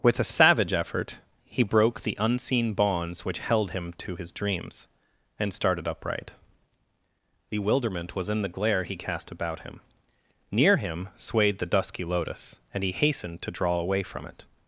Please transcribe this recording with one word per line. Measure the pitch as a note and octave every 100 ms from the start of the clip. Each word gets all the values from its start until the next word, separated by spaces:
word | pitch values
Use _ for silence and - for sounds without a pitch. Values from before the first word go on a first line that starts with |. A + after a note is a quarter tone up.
With | B2 -
a | A2
savage | - D#3+ C#3 F2
effort | F2 E2+ F#2+ - - _ _
he | _ -
broke | G#2+ A2 A2+ -
the | - -
unseen | A2 B2 - B2+ A#2
bonds | G#2 G#2 F2+ E2+ F2
which | - -
held | - A2+ G2
him | F#2 F2 -
to | -
his | E2+ F2
dreams, | - G2+ F#2 F2 - - _ _ _ _ _
and | G2+
started | - G2 F2 E2
upright. | E2 - G1+ - - _ _ _ _ _ _ _ _ _ _ _
Bewilderment | G#2+ G2 C3 A#2 F2+ E2+
was | G2 F2+
in | G#2+
the | G2
glare | F#2 G#2+ G2
he | F2
cast | F#2+ - E2+ -
about | F2 E2+ D#2+
him. | - - _ _ _ _ _ _ _
Near | G#2+ E3 F#3
him | G2+ E2 F#2+ -
swayed | - A2 G#2 G2+
the | F2+
dusky | G2+ - -
lotus, | E2+ F2 D#2 - - - _
and | G2+
he | F#2+
hastened | - D3+ - F2 E2+
to | -
draw | F2+ F2+ F2
away | F2 G2
from | F#2+ -
it. | C#2+ - - _